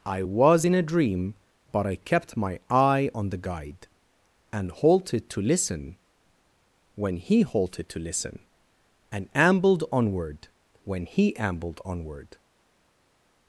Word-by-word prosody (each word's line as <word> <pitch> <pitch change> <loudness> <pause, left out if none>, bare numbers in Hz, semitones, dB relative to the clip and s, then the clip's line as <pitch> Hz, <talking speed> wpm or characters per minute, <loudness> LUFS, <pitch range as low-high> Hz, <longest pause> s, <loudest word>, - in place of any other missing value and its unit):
I 95 -1 -4
was 140 - +5
in 175 +1 +4
a 185 - +3
dream, 110 - 0 0.4
but 100 -1 -1
I 95 - -3
kept 170 - -2
my 95 -6 -4
eye 135 +2 +4
on 105 -3 -4
the 100 - -6
guide 85 -5 -10 0.7
and 95 -4 -5
halted 165 - +2
to - - -4
listen 100 - -1 1.0
when 100 -4 -4
he 210 - +3
halted 95 - -2
to - - -9
listen 80 0 -5 0.7
and 100 -3 -8
ambled 180 +3 +5
onward 95 - -2 0.3
when 95 -3 -6
he 200 - +1
ambled 85 -6 -5
onward. 80 -7 -11
100 Hz, 130 wpm, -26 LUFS, -, 1.0 s, was